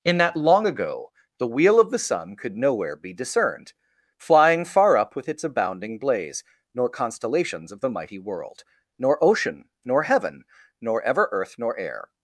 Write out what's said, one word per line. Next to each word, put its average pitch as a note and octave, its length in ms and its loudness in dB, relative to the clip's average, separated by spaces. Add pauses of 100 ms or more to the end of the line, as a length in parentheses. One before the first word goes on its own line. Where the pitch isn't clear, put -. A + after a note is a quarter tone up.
In F3 140 0
that E3+ 180 0
long E3+ 320 4
ago F2+ 460 -4 (260)
The B2+ 100 -2
wheel F3 320 4
of A3 120 4
the A#3+ 80 -4
sun F#2 360 -6
could G2+ 200 -10
nowhere G#2+ 400 -2
be F#2 180 -14
discerned B2+ 600 -4 (440)
Flying E3 480 4
far F#3+ 320 4
up - 180 0
with C#3+ 140 -8
its D3+ 140 -8
abounding G#2+ 540 -4
blaze, G#2 460 -4 (300)
Nor B2 160 -2
constellations A#2 840 -6
of G2+ 80 -18
the C3 100 -2
mighty G2 300 -10
world, F#2 440 -10 (340)
Nor C3 260 0
ocean, C3+ 460 0 (160)
nor C3+ 180 0
heaven, D#2+ 400 -2 (380)
nor A2+ 220 -2
ever - 280 0
earth F#2+ 260 -6
nor A#2 200 -4
air. C#2+ 320 -10 (140)